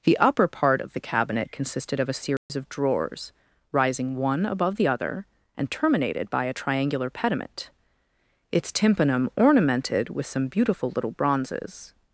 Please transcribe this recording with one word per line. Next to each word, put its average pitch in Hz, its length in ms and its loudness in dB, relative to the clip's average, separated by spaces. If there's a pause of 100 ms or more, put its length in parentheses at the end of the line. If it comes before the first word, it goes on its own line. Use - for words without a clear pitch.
The 165 140 6
upper 208 300 6
part 135 340 2
of - 120 -10
the 127 60 -6
cabinet 113 520 -2
consisted - 480 -4
of 131 100 0
a 135 40 -4
series - 420 -6
of 135 140 -6
drawers, 131 640 -2 (400)
rising 131 440 0
one 135 300 0
above 196 320 -2
the 190 100 2
other, 131 400 -2 (300)
and 139 120 -2
terminated 190 600 0
by 127 160 -2
a 127 80 -4
triangular 135 560 -2
pediment, - 600 -4 (800)
its - 200 0
tympanum 143 640 2
ornamented 143 760 2
with - 160 -6
some 135 220 -2
beautiful 131 440 0
little 120 200 -2
bronzes. - 840 -2 (200)